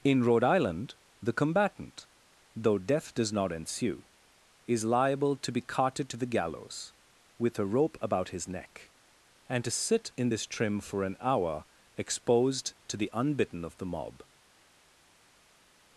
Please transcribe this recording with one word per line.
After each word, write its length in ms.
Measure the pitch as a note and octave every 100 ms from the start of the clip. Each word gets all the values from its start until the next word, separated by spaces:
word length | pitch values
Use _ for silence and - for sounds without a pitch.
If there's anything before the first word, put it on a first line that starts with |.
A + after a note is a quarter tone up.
In 200 | C#3 C3+
Rhode 200 | A#2+ A#2
Island, 520 | B2 F#3 A#2 E2 B2 - _ _
the 100 | -
combatant, 760 | - D3+ F3+ G3+ - C#3 - - _ _ _ _
though 240 | A2+ A2 G2+
death 340 | F#2 D3+ -
does 180 | - A2
not 200 | G#2 F#2+
ensue, 540 | E2 D#2+ - A2+ - - _ _ _ _ _
is 180 | - A#2
liable 520 | A2 A#2+ C3+ C#3 C#3+
to 160 | C3+ -
be 100 | B2
carted 480 | - - C3 - C3+
to 80 | A#2
the 80 |
gallows, 720 | B2 A2+ E2 C#2+ - - - _ _ _ _ -
with 220 | A#2 -
a 80 | G2
rope 320 | A#2+ D#3 -
about 280 | G#2+ G2 F#2
his 180 | F#2 F2+
neck, 440 | F2+ - - - _ _ _ _ _ -
and 160 | B2+
to 60 | A#2
sit 420 | - - A3+ - -
in 140 | B2
this 160 | A2+
trim 340 | - - A2 G#2
for 240 | - G2+
an 140 | F#2+ F#2
hour 460 | B2+ C3 F2 D#2 - _ _ -
exposed 760 | G2+ - - A#2+ C3 C3 - - -
to 80 |
the 140 | G#2 G#2
unbitten 520 | G#2+ C#3+ C#3 G#2 F2
of 100 | E2
the 100 | -
mob. 380 | F#2 E2 A1+ A#1+ - _ _ _ _ _ _ _ _ _ _ _ _ _ _ _ _